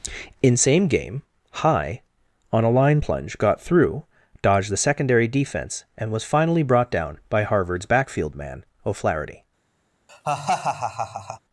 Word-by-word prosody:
In 125 -2 +5
same 145 +10 +5
game, 140 -3 -2 0.3
High, - - 0 0.5
on 110 0 +3
a 115 - +3
line 140 +5 +5
plunge, 70 - -5
got - - +1
through, - - +2 0.4
dodged 100 +1 +3
the 100 - -3
secondary 130 -3 +3
defense 140 +4 -4
and 110 - -6
was 110 0 -3
finally 160 +2 +2
brought 125 -3 +2
down 80 -3 -4
by 105 -1 +1
Harvard's 95 -3 -1
backfield 120 - 0
man, 70 -2 -12 0.2
O'Flaherty. - - -4
120 Hz, 125 wpm, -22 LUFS, 100-140 Hz, 0.5 s, In